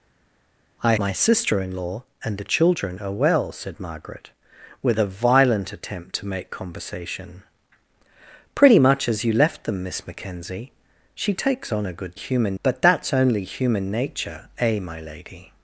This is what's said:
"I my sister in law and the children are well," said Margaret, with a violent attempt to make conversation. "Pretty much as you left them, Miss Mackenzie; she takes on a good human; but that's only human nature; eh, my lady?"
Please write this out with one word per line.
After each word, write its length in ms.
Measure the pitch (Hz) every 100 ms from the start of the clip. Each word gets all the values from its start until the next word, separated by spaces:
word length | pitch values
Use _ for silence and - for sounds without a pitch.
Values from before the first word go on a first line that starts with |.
| _ _ _ _ _ _ _ _
"I 140 | 117 107
my 140 | 98
sister 480 | 95 - 226 - 101
in 160 | 92 92
law 260 | 90 104 - _
and 120 | 113 101
the 80 |
children 540 | - - 170 180 92 90
are 140 | 101
well," 400 | 101 147 165 90
said 260 | - 98 82
Margaret, 520 | 90 80 - - - _ _ - - -
with 160 | 131 107
a 80 | 101
violent 680 | 95 120 131 131 104 92
attempt 400 | 95 - 95 90
to 120 | - 101
make 240 | 95 -
conversation. 960 | - 95 87 - 92 87 - 87 90 _ _ _ _ _ _ _ _ - - _ -
"Pretty 220 | 285 202
much 280 | 131 135 -
as 160 | 110
you 100 | 117
left 300 | 110 160 -
them, 220 | - 98
Miss 200 | 92 -
Mackenzie; 680 | - - 95 90 85 95 127 _ _ _ _
she 180 | - -
takes 380 | 190 277 262 -
on 160 | 107 101
a 60 |
good 260 | 85 90 -
human; 440 | - 127 107 95
but 200 | 135 -
that's 320 | 175 175 -
only 320 | 135 131 107 92
human 440 | - 127 107 95
nature; 600 | 107 135 - - 78 - -
eh, 220 | 120 107
my 200 | 90 82
lady?" 540 | 80 78 76 85 - _